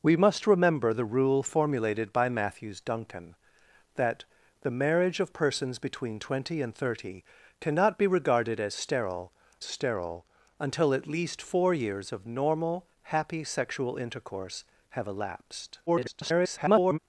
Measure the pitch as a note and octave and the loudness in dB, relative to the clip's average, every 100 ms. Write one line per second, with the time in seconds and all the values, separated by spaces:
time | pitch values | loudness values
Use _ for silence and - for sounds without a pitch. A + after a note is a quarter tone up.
0 | D3+ E3 G3+ - - F#3 F3 D3+ A2+ A2+ | 6 6 6 4 2 6 6 4 2 0
1 | A2 B2 C3+ C3+ C3+ D#3+ D3+ C3+ A2 G#2+ | 0 2 4 2 2 0 2 2 0 0
2 | A2 A#2+ B2 A#2+ G2+ - A2 G2 - A2+ | -2 0 2 2 -2 -4 -14 -10 -6 -6
3 | A2 F#2+ E2+ E2+ _ _ _ _ _ - | -6 -14 -16 -20 _ _ _ _ _ -2
4 | A#2+ A2+ - _ _ _ C#3+ A#2+ C#3+ E3 | 0 -2 -12 _ _ _ -6 0 2 4
5 | F3+ E3+ F#3 - D3 - C3 A#2+ C#3 - | 2 0 -4 0 0 0 -6 -6 -8 -6
6 | B2 G#2+ - C3+ C3 E3 A#2+ - C3 A2+ | -6 -6 -4 -4 -4 -4 -4 -4 -4 -4
7 | G2 F#2 _ - - _ D#3+ D3+ G#3 - | -10 -14 _ -20 -20 _ -2 4 4 4
8 | G3+ F3+ C#3+ A#2+ A#2 A2 G#2 - - C3+ | 2 2 4 2 2 -2 -4 -4 -2 -2
9 | G2+ F2+ F2+ _ _ _ - - C3+ G#2+ | 0 -4 -8 _ _ _ -12 -4 -2 0
10 | F2 E2+ _ _ _ _ C#3+ D3 D3+ C3+ | -4 -8 _ _ _ _ -6 2 2 2
11 | D3+ D#3+ E3+ - - F3+ F3+ E3+ A2 G2 | -2 -4 -4 -8 -2 2 2 2 0 -2
12 | G2 G#2+ G#2+ A#2+ D3 D#3+ E3 F3 _ _ | -6 -10 -8 -2 0 0 -2 -4 _ _
13 | - D#3 D#3 D#3+ D3 - B2 - B2 C3 | -2 -2 -2 -8 -6 -4 -4 -2 -4 -4
14 | A#2+ A#2 - G2+ F#2 - - _ _ B2+ | -8 -10 -10 -10 -10 -12 -16 _ _ -8
15 | G#2 G2 G2+ F2 _ - - - - E3+ | -6 -6 -6 -8 _ -16 -16 -10 0 0
16 | - - - E3+ F3+ - D3+ G#3 F#3 D#3+ | 0 -10 0 2 2 0 4 6 6 2